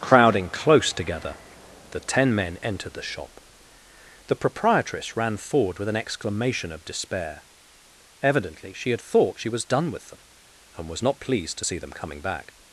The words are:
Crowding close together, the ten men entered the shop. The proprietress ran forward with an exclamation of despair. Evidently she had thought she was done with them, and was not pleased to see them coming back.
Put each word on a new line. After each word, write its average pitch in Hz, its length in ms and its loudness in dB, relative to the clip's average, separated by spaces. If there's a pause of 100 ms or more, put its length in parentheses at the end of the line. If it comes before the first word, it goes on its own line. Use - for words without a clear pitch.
Crowding 110 480 6
close - 420 4
together, 82 440 -6 (560)
the 90 80 -8
ten 131 360 2
men 87 260 -2
entered 101 340 -6
the - 60 -10
shop. - 380 -10 (880)
The 135 80 2
proprietress - 800 0
ran 113 220 0
forward 98 420 0
with 101 80 -2
an 107 80 -2
exclamation 110 760 -4
of 80 120 -12
despair. 80 600 -8 (800)
Evidently 98 520 0
she - 180 -4
had 113 80 0
thought 151 400 2
she - 80 -6
was 113 160 -4
done 147 280 0
with - 180 -12
them, - 100 -20 (560)
and 82 140 -8
was 80 120 -8
not 131 180 0
pleased 101 400 -4
to 107 60 -8
see 95 160 -4
them 73 120 -12
coming 73 300 -10
back. 87 320 -8 (200)